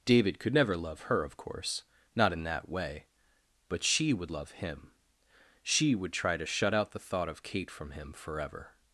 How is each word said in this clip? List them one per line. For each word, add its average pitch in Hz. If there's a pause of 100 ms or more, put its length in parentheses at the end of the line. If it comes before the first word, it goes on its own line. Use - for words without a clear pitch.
David 117
could -
never 127
love 82
her 101
of 73
course, - (320)
not 101
in 82
that 82
way, 76 (640)
but 87
she 156
would 87
love 73
him. 76 (720)
She 147
would 92
try 87
to 80
shut 101
out 107
the -
thought 87
of 80
Kate 90
from 73
him 71
forever. 73 (180)